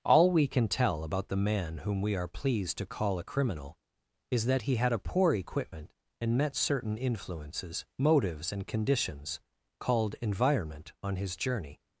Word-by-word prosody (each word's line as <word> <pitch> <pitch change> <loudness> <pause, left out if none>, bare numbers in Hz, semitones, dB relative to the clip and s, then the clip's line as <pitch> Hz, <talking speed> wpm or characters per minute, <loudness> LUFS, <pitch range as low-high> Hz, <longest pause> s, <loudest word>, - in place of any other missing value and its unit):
All 170 +4 +8
we 160 -5 +5
can 125 -3 +2
tell 100 -8 +1
about 95 +4 -3
the - - -3
man 100 -5 0
whom 100 -1 -2
we 105 0 +1
are 90 -1 -2
pleased 100 -3 -1
to 100 - -4
call 100 -3 -1
a - - -6
criminal, 95 - -3 0.5
is 120 -3 +2
that 130 -1 +2
he 130 +2 +1
had 125 +2 +2
a 115 - +2
poor 175 - +3
equipment 80 -4 -5 0.3
and 115 +1 +1
met 145 0 +1
certain 115 -7 +1
influences, 90 - -4
motives 95 - +3
and 100 -1 -5
conditions, 105 - -1 0.4
called 110 -4 +1
environment, 100 - 0
on 100 -1 -2
his 95 -1 -3
journey. 105 - -3
105 Hz, 170 wpm, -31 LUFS, 90-125 Hz, 0.5 s, All